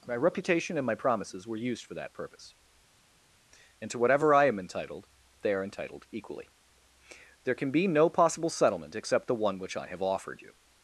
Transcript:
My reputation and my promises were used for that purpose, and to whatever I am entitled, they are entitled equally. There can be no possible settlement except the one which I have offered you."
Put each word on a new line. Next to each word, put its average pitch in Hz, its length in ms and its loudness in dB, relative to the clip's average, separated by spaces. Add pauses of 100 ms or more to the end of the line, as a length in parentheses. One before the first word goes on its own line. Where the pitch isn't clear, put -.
My 120 80 -4
reputation 170 640 0
and 135 60 -2
my 113 100 0
promises 101 520 -2
were 113 100 -6
used 117 280 -6
for - 80 -16
that 76 200 -10
purpose, - 420 -14 (1200)
and 110 100 -10
to 127 80 -8
whatever 143 360 6
I 143 120 8
am 110 140 2
entitled, 87 480 -10 (340)
they 104 120 2
are 95 100 0
entitled 73 480 -10
equally. - 380 -12 (960)
There 127 100 0
can 139 160 -4
be 170 160 2
no 160 220 6
possible 165 400 2
settlement 92 440 2
except 110 340 0
the 127 80 2
one 98 240 0
which 92 180 -10
I 67 100 -8
have 90 140 -8
offered 95 420 -4
you." 50 140 -20 (280)